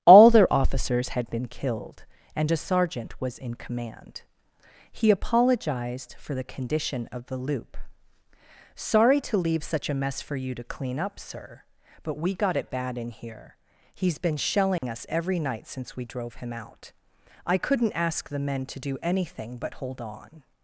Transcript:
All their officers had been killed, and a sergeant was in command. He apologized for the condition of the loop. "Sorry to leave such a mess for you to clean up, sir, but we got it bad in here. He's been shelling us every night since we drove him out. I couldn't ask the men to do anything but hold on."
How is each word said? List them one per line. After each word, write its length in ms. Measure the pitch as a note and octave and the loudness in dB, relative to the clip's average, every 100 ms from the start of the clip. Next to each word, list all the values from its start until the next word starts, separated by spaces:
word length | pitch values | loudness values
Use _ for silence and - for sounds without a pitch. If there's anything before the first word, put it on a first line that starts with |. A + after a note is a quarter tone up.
All 260 | - G3 A3+ | 12 12 12
their 200 | A3+ F#3+ | 10 6
officers 580 | C3+ C3+ C#3 - B2 B2 | 6 4 4 2 -2 0
had 200 | B2+ A#2+ | -4 -4
been 180 | A#2 A#2+ | -4 -6
killed, 580 | - C3+ A2+ - - - - _ | -4 -4 -4 -8 -16 -20 -20 _
and 160 | - D3+ | -4 0
a 60 | D#3+ | -2
sergeant 640 | - F#3 F3+ B2 A2+ - | 0 0 0 -2 -10 -6
was 160 | B2+ - | -6 -6
in 160 | B2+ | -10
command. 720 | A#2+ - A#2+ A#2+ A#2 - - - _ _ _ - - - | -8 -6 -6 -6 -12 -16 -18 -20 _ _ _ -20 -20 -20
He 200 | - G#3+ | 0 2
apologized 1040 | G3 - A#3 B3 B3 - B2+ A#2+ B2+ - - | 2 2 2 4 2 -2 -4 -4 -8 -12 -16
for 160 | - | -8
the 100 | C3 | -6
condition 640 | B2+ - B2 D3+ - B2+ A#2 | -6 -8 -4 -2 -2 -6 -6
of 160 | B2+ A#2+ | -10 -8
the 100 | C3 | -8
loop. 400 | C3 C#3 - - - - - _ _ - - - - | -4 -4 -4 -6 -6 -8 -20 _ _ -20 -20 -20 -20
"Sorry 480 | - - G#3+ A#3 C#4+ | -14 0 4 6 4
to 160 | - G3+ | 2 -2
leave 260 | E3 D#3+ | 0 -2
such 260 | - D3+ - | -2 -4 -2
a 40 | |
mess 260 | C#3 C#3 - | -2 -2 -4
for 160 | - | -8
you 200 | C#3 C3 | -6 -6
to 80 | B2 | -8
clean 340 | A#2 - C3 C3 | -10 -8 -6 -4
up, 220 | F#3+ - | -6 -8
sir, 420 | - - - B2+ _ _ _ - | -16 -14 -16 -20 _ _ _ -12
but 160 | - D3+ | -8 -4
we 160 | F3 | -4
got 240 | F#3+ G3+ D3 | 0 0 0
it 140 | - | -4
bad 260 | B2+ B2+ B2 | -6 -4 -6
in 140 | A#2 | -8
here. 460 | A#2 A#2 A2 A2+ _ _ _ _ | -10 -14 -14 -20 _ _ _ _
He's 240 | - F#3 D3+ | -2 -2 0
been 200 | E3+ D3+ | -2 -2
shelling 520 | - G3+ F#3+ F#3 B2+ | -2 0 0 0 -4
us 160 | A#2 - | -8 -4
every 300 | E3 E3+ F3+ | -4 -2 -2
night 300 | D3 A2+ - | -2 -6 -10
since 280 | - B2 | -10 -8
we 80 | - | -8
drove 320 | B2 B2+ A#2+ | -8 -8 -8
him 160 | - A#2+ | -8 -8
out. 420 | A#2 G#2+ - - _ _ _ _ - | -8 -10 -18 -20 _ _ _ _ -12
I 140 | - F#3 | -2 -2
couldn't 340 | - C4+ A3+ | 0 0 0
ask 360 | - E3+ - - | -2 -4 -4 -6
the 100 | C#3+ | -4
men 260 | C#3+ C3+ C3 | -4 -4 -6
to 120 | C3+ | -8
do 180 | C3+ C3+ | -6 -4
anything 540 | E3+ F#3 F3 - A2+ B2 | -2 -2 -4 -8 -12 -8
but 180 | B2 | -10
hold 260 | - C3 C3 | -8 -10 -8
on." 440 | A2+ G#2 F#2+ D#3+ _ _ | -10 -12 -16 -20 _ _